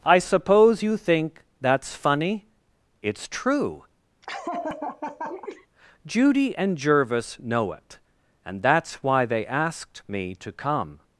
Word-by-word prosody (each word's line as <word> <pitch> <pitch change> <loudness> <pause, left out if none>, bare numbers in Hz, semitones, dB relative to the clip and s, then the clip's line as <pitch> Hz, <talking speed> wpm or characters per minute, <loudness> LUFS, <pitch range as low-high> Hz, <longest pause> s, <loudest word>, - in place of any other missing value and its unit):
I 175 +2 +8
suppose 200 +4 +6
you 215 +1 0
think 160 -4 0 0.2
that's 130 0 +1
funny? 170 +9 0 0.6
It's - - -5
true. 270 +3 -2 2.2
Judy 270 - +3
and 190 +1 0
Jervis 140 -5 +1
know 115 -2 -2
it, - - -18 0.5
and 95 +2 -10
that's 165 0 +2
why 135 -2 +3
they 115 -3 -2
asked 155 +4 -4
me 95 -2 -6
to - - -13
come. 75 -1 -4
155 Hz, 115 wpm, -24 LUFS, 120-195 Hz, 2.2 s, I